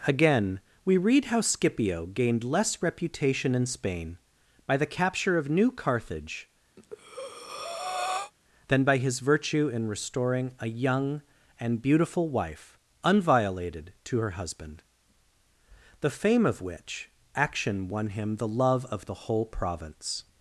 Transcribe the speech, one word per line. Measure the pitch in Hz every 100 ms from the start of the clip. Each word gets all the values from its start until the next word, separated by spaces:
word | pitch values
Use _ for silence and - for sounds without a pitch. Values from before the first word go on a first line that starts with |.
| -
Again, | 135 160 131 98 95 _ _
we | - 185
read | 196 277
how | 269 233
Scipio | - - 165 - 104 85 85
gained | 101 120 117
less | 120 160 220 -
reputation | 170 - 170 - 139 135 135
in | 127 123
Spain | - 101 87 82 87 _ _ _ _
by | -
the | 135 147
capture | - 185 - 196 170
of | 139
New | 165 240
Carthage, | 254 - 120 - 80 76 - - _ _ - _ - - - 539 - - - 659 679 740 740 719 370 403 _ _ _ -
than | 135
by | 135 135
his | 131 127
virtue | 123 151 - 151 147
in | 117 110
restoring | 101 - 131 123 127 127 127
a | 113
young | 117 131 131 139 147 _ _ _ -
and | 117 117
beautiful | 127 156 165 - 165
wife | 120 82 78 - _ _ _
unviolated | 156 208 165 127 101 92 87 82 78 -
to | - 120
her | 110
husband; | 87 82 - 80 78 _ _ _ _ _ _ _ _ _ - - _
the | 151
fame | - 202 240
of | 180 -
which | 92 82 - - - _ _
action | - 147 - 131 98 92
won | 104 107
him | 98 104 107
the | 113
love | 113 131 131 123
of | 101 -
the | 98 -
whole | 110 110
province. | - 95 82 78 - - - - _